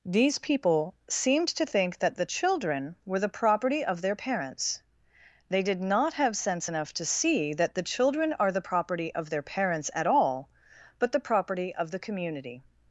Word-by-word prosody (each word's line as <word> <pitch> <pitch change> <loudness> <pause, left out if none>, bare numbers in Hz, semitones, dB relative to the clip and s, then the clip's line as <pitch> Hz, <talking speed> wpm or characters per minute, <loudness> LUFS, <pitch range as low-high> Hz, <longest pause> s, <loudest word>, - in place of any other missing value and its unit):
These 230 +9 +3
people 180 - +1
seemed 300 +6 +3
to 325 - 0
think 190 - 0
that 180 -3 +1
the 180 - -1
children 165 - -1
were 190 0 -1
the 210 +1 0
property 230 +8 +2
of 185 -2 -2
their 195 +2 0
parents. 210 - -3 0.7
They 190 +1 +2
did 195 -1 0
not 205 - +2
have 265 -7 +2
sense 175 -4 -1
enough 155 -2 -4
to 165 - -4
see 265 - +2
that 170 +1 +1
the 185 - -1
children 285 - +1
are 200 -6 +2
the 195 - 0
property 175 -2 -2
of 160 -2 -5
their 155 -2 -1
parents 170 -2 -1
at 160 - -1
all, 130 -4 +3 0.5
but 245 +2 +1
the 290 - +4
property 190 -6 -1
of 170 -1 -4
the 190 - -5
community. 160 - -7
190 Hz, 180 wpm, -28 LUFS, 170-245 Hz, 0.7 s, the